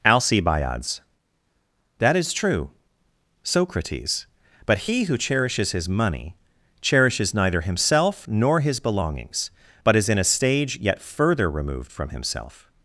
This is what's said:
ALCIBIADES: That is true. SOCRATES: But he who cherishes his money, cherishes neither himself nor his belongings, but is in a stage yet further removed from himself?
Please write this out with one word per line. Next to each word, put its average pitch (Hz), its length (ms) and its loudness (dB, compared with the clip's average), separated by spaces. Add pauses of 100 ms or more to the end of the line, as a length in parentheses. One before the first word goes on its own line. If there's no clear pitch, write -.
ALCIBIADES: 85 960 2 (960)
That 123 160 4
is 175 180 0
true. 98 380 -2 (720)
SOCRATES: - 800 -2 (400)
But 107 240 0
he 240 180 0
who 151 120 0
cherishes 127 560 -2
his 87 160 -4
money, 90 480 -2 (440)
cherishes 127 540 2
neither 92 260 2
himself 151 680 0
nor 127 320 2
his 139 180 -2
belongings, 82 720 -4 (320)
but 110 120 6
is 107 140 4
in 104 80 2
a 95 60 2
stage 135 540 0
yet - 240 -2
further 147 480 0
removed 71 420 -6
from 73 180 -8
himself? 57 600 -10 (140)